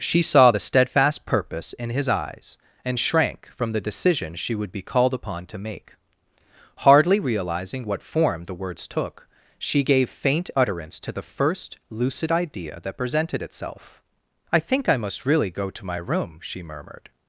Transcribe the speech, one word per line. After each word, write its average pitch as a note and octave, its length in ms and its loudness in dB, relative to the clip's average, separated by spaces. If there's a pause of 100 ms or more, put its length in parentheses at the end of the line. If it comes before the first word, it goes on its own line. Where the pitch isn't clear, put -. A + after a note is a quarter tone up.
She E3+ 200 2
saw B2+ 280 8
the G#2 120 2
steadfast C3+ 640 2
purpose F2 480 -2
in A#2+ 160 -6
his C3 180 -2
eyes, - 500 -4 (260)
and B2+ 160 -2
shrank - 560 0
from A2+ 160 -2
the G#2+ 80 0
decision G#2+ 540 0
she A2 200 -4
would G#2 160 -4
be G2 120 -6
called B2+ 320 2
upon F2+ 320 -8
to G2 120 -10
make. G#2 360 -10 (880)
Hardly D3+ 380 8
realizing G#2 680 -2
what G2 160 -2
form F2 420 -2
the F#2+ 80 -8
words F2+ 340 -6
took, - 400 -6 (320)
she - 240 0
gave C3 280 4
faint D3+ 460 -2
utterance F2+ 420 -2
to - 140 -6
the G2 100 -8
first - 560 -4 (120)
lucid C3 420 0
idea G#2+ 480 -4
that - 180 -6
presented C#3 420 -2
itself. - 640 -8 (480)
"I E3+ 80 4
think C4+ 300 0
I C#3+ 80 4
must G#2+ 280 -4
really C3 260 2
go G2 200 -4
to - 140 -14
my F2 140 -4
room," F2+ 440 -4
she - 180 -8
murmured. - 480 -12 (200)